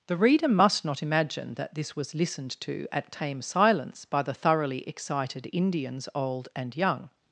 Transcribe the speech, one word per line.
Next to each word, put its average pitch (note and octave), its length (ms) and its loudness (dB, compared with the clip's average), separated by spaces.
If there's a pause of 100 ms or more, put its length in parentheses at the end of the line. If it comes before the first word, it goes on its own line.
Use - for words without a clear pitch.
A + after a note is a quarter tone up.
The F3+ 100 -2
reader C4+ 300 6
must G3+ 360 6
not D3 200 -2
imagine D3+ 500 0
that C#3 220 -8
this D3+ 200 -6
was D3 200 -6
listened D3+ 460 -4
to C#3+ 300 -8
at - 200 -4
tame C#3 300 -6
silence F#3 640 2
by C#3+ 180 0
the C3+ 100 -4
thoroughly D3 560 0
excited C3+ 640 -6
Indians, D3+ 640 -2
old C3 420 -4
and B2+ 200 -6
young. F3 340 -2 (220)